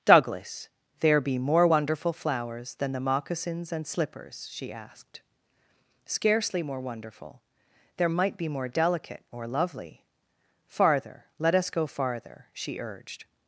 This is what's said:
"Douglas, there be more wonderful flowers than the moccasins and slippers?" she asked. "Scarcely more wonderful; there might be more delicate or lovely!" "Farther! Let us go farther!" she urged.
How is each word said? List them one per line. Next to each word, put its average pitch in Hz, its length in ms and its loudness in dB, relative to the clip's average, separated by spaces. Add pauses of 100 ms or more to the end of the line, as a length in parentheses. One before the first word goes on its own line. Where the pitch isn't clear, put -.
"Douglas, 131 640 6 (320)
there 151 200 4
be 131 160 -2
more 151 300 4
wonderful 156 480 2
flowers 120 600 -6
than 139 180 -2
the 131 80 -4
moccasins 165 720 -4
and 160 140 -6
slippers?" - 640 -6
she 120 200 -10
asked. - 500 -16 (840)
"Scarcely 214 580 0
more 135 180 -4
wonderful; 117 600 -10 (560)
there 175 120 2
might 180 280 0
be 165 120 -4
more 135 200 -4
delicate 165 640 0
or 120 160 -8
lovely!" 131 560 -4 (640)
"Farther! 147 580 0 (140)
Let 165 160 2
us 185 160 2
go 160 160 0
farther!" - 680 -6
she - 260 -8
urged. - 460 -12 (240)